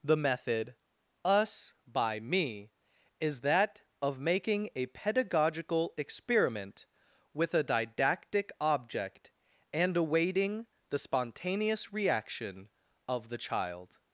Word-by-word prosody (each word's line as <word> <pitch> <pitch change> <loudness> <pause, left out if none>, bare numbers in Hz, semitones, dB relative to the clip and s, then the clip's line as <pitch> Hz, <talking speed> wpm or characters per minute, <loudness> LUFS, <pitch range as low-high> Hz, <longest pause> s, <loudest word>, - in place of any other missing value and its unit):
The 155 +2 +5
method 125 -4 0 0.5
us 205 +4 +3
by 110 -3 0
me 110 - -1 0.5
is 150 -6 -1
that 195 +8 +3 0.2
of 140 -1 0
making 205 +8 +1
a 130 0 -2
pedagogical 165 - +1
experiment 130 - 0 0.5
with 165 +2 0
a 150 - +5
didactic 135 - +1
object 145 -6 -1 0.4
and 180 +3 +2
awaiting 185 +7 +2 0.2
the 145 - -1
spontaneous 180 - -1
reaction 110 - -2 0.4
of 125 -3 -3
the 120 0 -6
child. 90 -3 -4
155 Hz, 100 wpm, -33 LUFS, 120-190 Hz, 0.5 s, The